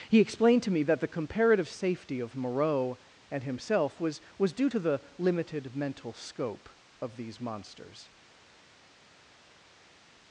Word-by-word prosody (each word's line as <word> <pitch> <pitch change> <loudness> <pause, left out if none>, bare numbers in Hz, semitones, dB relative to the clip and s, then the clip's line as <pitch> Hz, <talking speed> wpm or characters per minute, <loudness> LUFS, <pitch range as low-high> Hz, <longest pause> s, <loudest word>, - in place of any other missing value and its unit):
He 225 - +9
explained 230 +4 +6
to 210 - 0
me 160 -4 +3
that 160 +1 +3
the 160 - -1
comparative 195 +4 +3
safety 175 -6 -3
of 120 +1 -7
Moreau 130 0 0 0.3
and 140 -2 -5
himself 140 - -1
was 160 -2 -3 0.2
was 195 -2 +2
due 275 +2 +2
to 240 -5 0
the 155 -7 0 0.2
limited 165 -7 -1
mental 135 -5 -5
scope - - -8 0.3
of 125 -2 -8
these 115 -2 -11
monsters. 110 -5 -11
150 Hz, 135 wpm, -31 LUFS, 130-185 Hz, 0.3 s, He